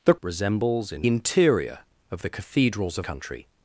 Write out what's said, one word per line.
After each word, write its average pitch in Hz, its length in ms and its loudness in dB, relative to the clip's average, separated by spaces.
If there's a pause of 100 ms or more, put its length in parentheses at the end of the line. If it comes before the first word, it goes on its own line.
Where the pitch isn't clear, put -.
The 170 160 8
Resembles 104 720 -2
in 73 140 -6
interior 117 760 2 (300)
of 92 120 -10
the 95 80 -6
cathedrals 101 680 -2
of 90 80 -6
country. - 480 -10 (160)